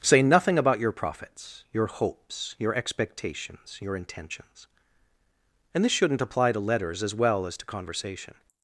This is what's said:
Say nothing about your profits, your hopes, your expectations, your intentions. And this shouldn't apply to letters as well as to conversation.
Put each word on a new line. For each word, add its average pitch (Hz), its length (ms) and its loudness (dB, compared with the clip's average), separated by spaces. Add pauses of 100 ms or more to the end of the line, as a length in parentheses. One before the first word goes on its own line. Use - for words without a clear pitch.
Say 135 200 6
nothing 175 340 6
about 131 220 4
your 113 120 0
profits, - 800 -10
your 110 140 0
hopes, - 720 -6
your 110 180 -2
expectations, - 1080 -6
your 98 160 -4
intentions. - 680 -14 (1080)
And 190 100 2
this 247 80 4
shouldn't 143 300 2
apply 123 320 2
to 107 60 -2
letters 101 440 -2
as 104 100 -4
well 107 320 2
as 87 120 -8
to - 80 -14
conversation. 95 720 -10 (280)